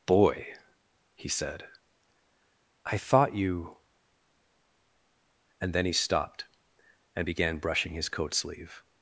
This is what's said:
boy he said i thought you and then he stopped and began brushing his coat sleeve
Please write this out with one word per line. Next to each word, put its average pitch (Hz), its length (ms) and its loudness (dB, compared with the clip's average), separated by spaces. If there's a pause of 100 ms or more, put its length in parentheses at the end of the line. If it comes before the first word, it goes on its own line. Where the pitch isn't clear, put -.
boy 92 480 4 (580)
he - 160 -12
said 76 360 -6 (1200)
i 107 120 -2
thought 131 380 4
you 90 420 -2 (1800)
and 92 140 -2
then 90 120 2
he 90 80 0
stopped - 520 -2 (680)
and 85 120 -2
began 82 320 -2
brushing 82 360 -4
his 82 160 -6
coat - 260 -4
sleeve - 480 -8 (180)